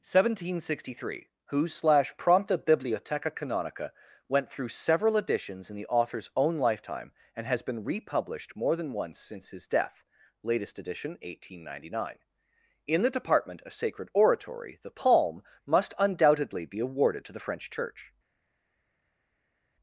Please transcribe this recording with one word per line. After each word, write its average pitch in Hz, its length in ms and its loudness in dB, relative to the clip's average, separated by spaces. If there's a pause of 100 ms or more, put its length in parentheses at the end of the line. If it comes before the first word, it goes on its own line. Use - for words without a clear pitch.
Seventeen 185 560 2
sixty - 280 -6
three), 113 400 -8 (220)
whose 151 260 0
slash 147 400 4
Prompta 190 420 4
Bibliotheca 139 720 0
Canonica/ 90 640 -4 (360)
went 135 220 0
through 127 200 -6
several 190 460 2
editions 107 540 -2
in 104 60 -10
the 104 100 -8
author's 120 500 0
own 156 220 2
lifetime 101 540 -2 (240)
and 113 100 -8
has 123 160 -2
been 117 220 -6
republished 117 720 -6
more 127 200 0
than 160 180 -6
once 90 260 -6
since - 300 -14
his - 180 -14
death - 360 0 (380)
(latest 113 380 -2
edition 90 420 -8
eighteen 87 420 -14
ninety 73 260 -12
nine). 92 260 -6 (720)
In 165 140 2
the 247 80 2
department 90 540 0
of - 100 -12
sacred 98 400 -4
oratory 76 720 2
the - 80 -12
palm 110 520 4 (240)
must 165 320 2
undoubtedly 147 680 4
be 95 140 -10
awarded 127 480 0
to - 60 -14
the 101 100 -10
French - 300 -6
Church. - 420 -8 (1700)